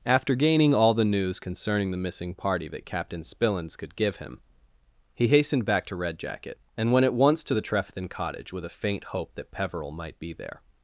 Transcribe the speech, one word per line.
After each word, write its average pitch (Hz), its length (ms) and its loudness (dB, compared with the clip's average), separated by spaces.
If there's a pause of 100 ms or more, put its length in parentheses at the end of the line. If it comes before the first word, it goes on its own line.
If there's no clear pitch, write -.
After 131 280 2
gaining 151 400 4
all 113 220 6
the 110 100 2
news 98 340 0
concerning 98 520 -2
the 90 60 -4
missing 90 360 -6
party 90 360 -2
that 78 180 -10
Captain 85 340 -6
Spillins 90 560 -2
could - 180 -12
give 104 200 0
him, - 240 -12 (760)
he 120 140 2
hastened 143 360 4
back 101 240 0
to 98 80 -8
Red 87 220 -4
Jacket, - 420 -10 (160)
and 113 160 0
went 127 140 6
at 127 80 2
once 139 300 4
to 135 120 0
the 107 80 2
Trefethen 95 460 -4
cottage 85 460 -8
with 87 100 -6
a 85 60 -8
faint - 360 -4
hope 90 280 -8
that - 180 -12
Peveril 82 400 -6
might 80 260 -10
be 82 140 -8
there. 50 300 -12 (220)